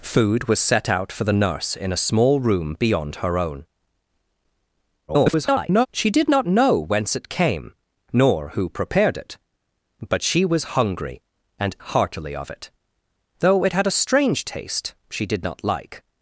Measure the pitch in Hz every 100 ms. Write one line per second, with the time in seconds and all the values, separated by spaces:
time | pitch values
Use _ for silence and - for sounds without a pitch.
0 | - - 104 117 - 107 - 113 - 92
1 | 98 - 104 104 98 73 - - 95 92
2 | - 110 123 143 120 92 78 78 117 95
3 | 73 - 90 87 85 71 73 _ _ _
4 | _ _ _ _ _ _ _ _ _ _
5 | - 147 120 160 202 269 - 202 247 -
6 | 214 254 311 277 202 202 269 110 78 104
7 | 104 131 - - 170 82 60 _ _ _
8 | _ 120 135 82 73 - 90 - 92 190
9 | 208 - - - _ _ _ _ _ _
10 | - 92 - 165 185 165 - - 110 87
11 | 69 62 _ _ _ _ 98 - - 127
12 | 95 - 73 71 67 - - _ _ _
13 | _ _ _ _ 175 196 185 180 196 -
14 | - 269 277 165 - - - - - _
15 | _ - 98 101 87 - 104 82 - -
16 | _ _